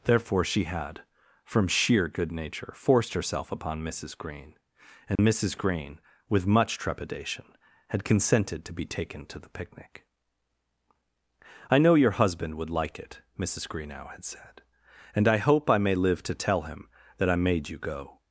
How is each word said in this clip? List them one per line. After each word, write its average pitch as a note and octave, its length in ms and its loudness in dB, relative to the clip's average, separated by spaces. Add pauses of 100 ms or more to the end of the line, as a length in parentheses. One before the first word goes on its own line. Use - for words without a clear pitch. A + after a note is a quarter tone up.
Therefore A2+ 400 2
she G2 220 0
had, D#2 360 -8 (420)
from G#2 240 0
sheer F#2+ 400 2
good E2 240 -4
nature, D#2+ 440 -10
forced B2 380 2
herself D#2+ 380 -4
upon D#2+ 320 -6
Missus D#2 320 -8
Green, D2 400 -12 (520)
and G#2 160 2
Missus G#2+ 320 2
Green, D#2 440 -4 (300)
with F#2+ 180 2
much A2 300 4
trepidation, - 680 -8 (440)
had G2 160 -4
consented G2+ 600 0
to - 80 -10
be E2+ 120 -6
taken - 420 -8
to - 120 -14
the - 100 -18
picnic. - 580 -16 (1600)
"I C3+ 80 6
know D#3+ 180 6
your B2+ 220 6
husband E2+ 380 0
would D#2 140 -6
like D#2+ 280 -2
it," - 240 -16 (160)
Missus - 300 -4
Greenow D2 440 -10
had - 120 -14
said, - 380 -14 (540)
"and G#2+ 120 4
I A2 100 4
hope D3 320 2
I A#2 80 4
may G2+ 180 2
live F#2 280 2
to - 120 -4
tell F#2+ 280 0
him - 260 -14 (280)
that F#2 120 2
I F2+ 60 4
made F2 340 2
you D#2 80 -10
go." C#2+ 420 -10 (100)